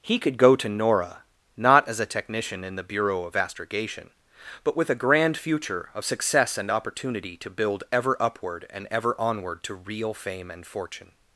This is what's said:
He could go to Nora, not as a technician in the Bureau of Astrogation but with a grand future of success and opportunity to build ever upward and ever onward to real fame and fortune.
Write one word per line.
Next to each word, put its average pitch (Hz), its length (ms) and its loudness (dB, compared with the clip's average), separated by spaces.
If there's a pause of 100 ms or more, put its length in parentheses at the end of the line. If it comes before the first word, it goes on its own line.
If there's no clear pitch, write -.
He - 180 0
could 131 180 0
go 127 180 10
to 123 140 -4
Nora, 104 540 2 (320)
not 131 320 6
as 110 120 -6
a 110 60 0
technician 107 580 -6
in 95 120 -10
the 92 80 -6
Bureau 95 420 -2
of 87 100 -14
Astrogation 98 720 -6 (540)
but 147 120 0
with 160 140 0
a 127 60 2
grand 156 420 4
future 151 600 -4
of 107 100 -6
success - 560 2
and 101 120 -4
opportunity 107 680 -4
to - 120 -10
build 101 400 -2
ever 127 300 2
upward 90 500 -4
and 101 200 -10
ever 113 300 0
onward 101 440 -4
to 104 100 -8
real 107 400 -6
fame 92 360 -8
and 87 160 -16
fortune. 90 460 -10 (240)